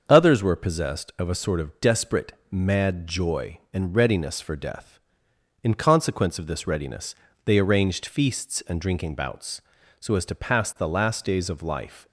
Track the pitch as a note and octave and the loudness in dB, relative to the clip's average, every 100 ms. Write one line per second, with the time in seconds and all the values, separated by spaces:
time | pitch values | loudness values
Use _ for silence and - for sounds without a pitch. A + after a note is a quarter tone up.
0 | - D3+ E3+ B2 G2 E2+ G2 D#2+ C#2+ D2 | 8 8 8 4 2 0 -2 -2 -4 -6
1 | - - F2 F2+ - F2 D2+ _ A#2+ A2 | -10 -6 -4 -2 -2 -2 -4 _ 2 2
2 | - G#2 - _ _ F#2+ F#2 G2 G2 F2+ | 0 -2 -4 _ _ -2 2 2 2 -2
3 | E2 F2 E2+ D2+ G#1+ - _ F#2+ F#2 G2 | -6 -2 -2 -2 -6 -14 _ -4 0 2
4 | A#2 G2 D2 - - D2+ C#2 - - _ | 4 2 -2 -8 -8 -8 -8 -10 -16 _
5 | _ _ _ _ _ _ A#2 A2 - D#3+ | _ _ _ _ _ _ -2 2 4 4
6 | - - F#2 - D#2+ D#2 - D2+ C#2 G#1+ | 2 0 -2 -2 -6 -6 -2 -4 -4 -10
7 | - - _ _ - G2+ G2 G2+ F#2+ F2+ | -12 -16 _ _ 2 4 4 4 2 -2
8 | - - C#3+ - - - - E2+ F#2+ F2+ | -6 0 0 -2 -8 -10 -4 -4 -2 -2
9 | E2 D2 C2+ G1+ - - _ _ _ _ | -4 -4 -6 -6 -12 -14 _ _ _ _
10 | - G2+ - F#2 - B2 G#2+ - D#2+ F2+ | -2 0 0 -8 0 0 0 -4 -2 0
11 | A2 - - F#2+ F2+ D#2 D#2+ C#2 A1 - | 0 -2 -2 -2 -2 -6 -6 -6 -8 -18
12 | _ | _